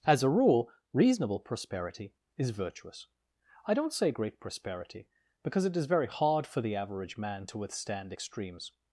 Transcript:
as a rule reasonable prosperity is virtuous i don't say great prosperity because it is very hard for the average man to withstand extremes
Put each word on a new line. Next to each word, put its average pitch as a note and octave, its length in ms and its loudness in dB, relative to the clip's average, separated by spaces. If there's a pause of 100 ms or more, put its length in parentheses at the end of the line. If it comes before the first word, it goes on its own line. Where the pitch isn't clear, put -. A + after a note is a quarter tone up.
as C#3 180 6
a C3+ 60 6
rule D#3+ 420 6 (220)
reasonable F#3+ 460 4
prosperity G2+ 720 -8 (240)
is C3 120 0
virtuous G2 580 -8 (600)
i G#3+ 60 2
don't D4+ 200 0
say E3+ 180 2
great A2 300 -4
prosperity G2 680 -10 (360)
because F#3 220 0
it F#3 100 -2
is E3 100 0
very D3+ 220 2
hard D3+ 400 0
for - 140 -2
the A2 140 -2
average G2 420 -6
man G2+ 300 -6
to G#2+ 140 -10
withstand G2 540 -8
extremes - 600 -10 (220)